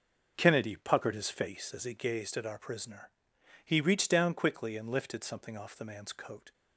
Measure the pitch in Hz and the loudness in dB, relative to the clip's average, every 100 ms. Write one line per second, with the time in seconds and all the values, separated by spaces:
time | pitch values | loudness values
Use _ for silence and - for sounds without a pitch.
0 | _ _ _ - 175 147 107 101 - 139 | _ _ _ 6 6 6 2 -6 2 4
1 | 120 104 - - 107 98 - 101 123 113 | 4 -2 -8 -4 -4 -4 -12 -8 -8 -4
2 | 120 117 101 123 110 107 - 113 117 101 | -2 -2 -4 -6 -6 -8 -8 -8 -10 -14
3 | - _ _ _ _ - - 160 147 196 | -18 _ _ _ _ -20 2 4 4 2
4 | - 175 175 165 160 - 113 107 113 131 | 4 4 4 2 0 0 -6 -6 -2 -2
5 | - 110 - 110 - 110 107 - 107 104 | -2 -8 -8 -10 -10 -12 -12 -12 -12 -10
6 | 104 - - 104 - _ _ | -12 -14 -12 -14 -16 _ _